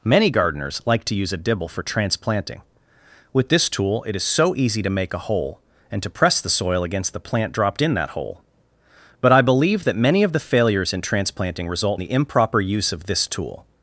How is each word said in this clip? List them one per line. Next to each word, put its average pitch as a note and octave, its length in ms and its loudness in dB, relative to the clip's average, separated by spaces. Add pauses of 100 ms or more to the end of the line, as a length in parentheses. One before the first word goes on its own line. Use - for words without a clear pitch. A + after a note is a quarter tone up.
Many F3 280 4
gardeners D#2 560 -2
like A#2 180 2
to A2 100 -4
use G2 160 -2
a F#2+ 60 -4
dibble F2+ 300 -2
for - 160 -8
transplanting. - 800 -4 (720)
With C3 160 2
this E3 200 2
tool G#2 380 -2
it G#2 80 -4
is F#2 80 -4
so E3+ 320 2
easy A2+ 260 0
to G2 80 -2
make F#2+ 240 -2
a F2 140 -8
hole, E2+ 320 -2 (320)
and G#2 100 -4
to - 80 -8
press - 320 2
the F#2+ 80 -6
soil F2+ 340 0
against F2+ 300 -4
the F2 60 -8
plant A2 340 -2
dropped G#2 300 0
in D#3 100 0
that D#2+ 180 -2
hole! A#1 300 -8 (800)
But B2 100 6
I C3 120 8
believe D3+ 400 2
that - 120 0
many C#3 280 4
of F#3 100 0
the D#3 60 0
failures A2 520 2
in F#2 100 -4
transplanting F#2 680 -4
result F2+ 340 -2
the F2+ 120 -8
improper B2 500 2
use G2 300 0
of E2+ 160 -8
this F#2+ 220 -2
tool. - 380 -8 (160)